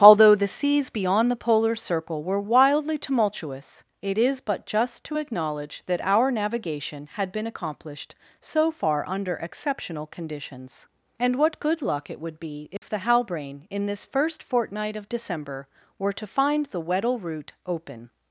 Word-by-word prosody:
Although 210 +1 +13
the 200 -1 +3
seas 285 +5 +1
beyond 210 +3 +2
the 245 -1 -2
Polar 225 0 +4
Circle 160 -7 -3
were 195 +4 0
wildly 275 +8 +5
tumultuous, 210 - -2 0.2
it 195 0 -2
is 255 +4 +3
but 205 -6 -3
just 230 +4 -1
to 305 - -3
acknowledge 155 - -4
that 180 -1 0
our 220 +8 +5
navigation 165 - -3
had 195 -2 -2
been 215 +1 -3
accomplished 155 -6 -8 0.3
so 315 +1 +2
far 155 - 0
under 190 -1 -2
exceptional 165 - -5
conditions. 145 -6 -10 0.3
And 250 +1 +2
what 310 +3 +3
good 315 +2 0
luck 145 - -2
it - - -9
would 160 -1 -7
be 150 -2 -9
if 200 - -11
the 215 - -1
Halbrane, 175 - 0
in 200 0 -2
this 205 0 -4
first 310 +4 -1
fortnight 215 -3 -1
of 205 -1 -10
December, 150 - -5 0.3
were 200 +1 0
to 215 +1 -8
find 290 +6 +2
the 180 -10 -5
Weddell 190 +9 0
route 160 -8 -7
open! 160 -10 -7
200 Hz, 165 wpm, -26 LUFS, 160-240 Hz, 0.3 s, Although